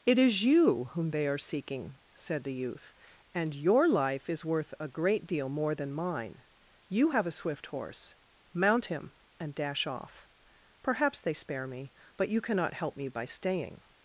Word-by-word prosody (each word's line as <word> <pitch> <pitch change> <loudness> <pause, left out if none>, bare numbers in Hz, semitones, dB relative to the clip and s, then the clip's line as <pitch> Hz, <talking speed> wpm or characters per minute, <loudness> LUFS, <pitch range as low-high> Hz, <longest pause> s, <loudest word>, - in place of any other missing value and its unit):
"It 250 0 +8
is 245 -6 +6
you 265 - +7
whom 165 -1 -1
they 150 -1 0
are 140 0 +1
seeking," 135 -3 -6 0.2
said 155 -5 -4
the 135 - -5
youth, 130 -1 -7 0.4
"and 160 -3 -1
your 195 - +6
life 135 - +2
is 165 -1 -3
worth 160 -1 -1
a 155 - -5
great 175 - +1
deal 150 -6 -1
more 150 +3 -1
than 140 -2 -5
mine; 160 - -4 0.5
you 265 - +4
have 225 - +2
a 170 - -2
swift 150 -2 -5
horse; - - -7 0.4
mount 205 +6 +4
him 165 -4 -6 0.3
and 150 -3 -7
dash 145 -2 0
off; - - -10 0.5
perhaps 280 +2 +2
they 165 - -1
spare 135 -4 -3
me, 130 +1 -10 0.3
but 195 0 +2
you 225 +1 +1
cannot 190 -8 0
help 155 -4 -4
me 140 -1 -4
by 115 -2 -5
staying." 185 +4 -3
160 Hz, 180 wpm, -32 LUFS, 140-195 Hz, 0.5 s, It